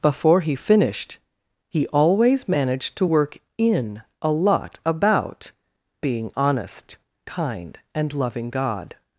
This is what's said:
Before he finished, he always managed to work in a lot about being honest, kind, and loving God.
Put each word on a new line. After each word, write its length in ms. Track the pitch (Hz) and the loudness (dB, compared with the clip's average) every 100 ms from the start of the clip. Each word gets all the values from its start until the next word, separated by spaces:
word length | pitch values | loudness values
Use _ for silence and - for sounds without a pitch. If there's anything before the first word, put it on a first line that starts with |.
Before 400 | 151 139 160 180 | 2 2 4 4
he 140 | 160 | 2
finished, 640 | 135 - 214 127 - - - _ _ _ _ _ | -6 2 4 4 -2 -14 -18 _ _ _ _ _
he 180 | 160 135 | -2 0
always 600 | 147 156 202 240 269 - | 2 4 4 4 2 0
managed 480 | 160 131 131 - - | 0 0 -2 -6 -4
to 80 | |
work 340 | 180 160 147 - _ - | 0 2 0 -6 _ -2
in 440 | 226 180 110 104 - _ | 0 2 -2 -8 -16 _
a 100 | 156 | -2
lot 480 | 156 196 156 - - - | 0 2 0 -2 -6 -4
about 640 | 160 202 180 - - - _ _ _ _ _ | 0 2 2 -2 -12 -20 _ _ _ _ _
being 300 | 143 117 113 - | -4 -2 -4 0
honest, 600 | 139 135 95 - - - _ _ - | 0 0 -4 -12 -18 -20 _ _ -12
kind, 520 | - 147 104 85 - _ | -4 -4 -4 -10 -16 _
and 200 | 156 156 | -4 -4
loving 360 | 143 127 117 120 | -2 -4 -4 -6
God. 460 | 131 131 101 82 - _ | -4 -2 -4 -8 -18 _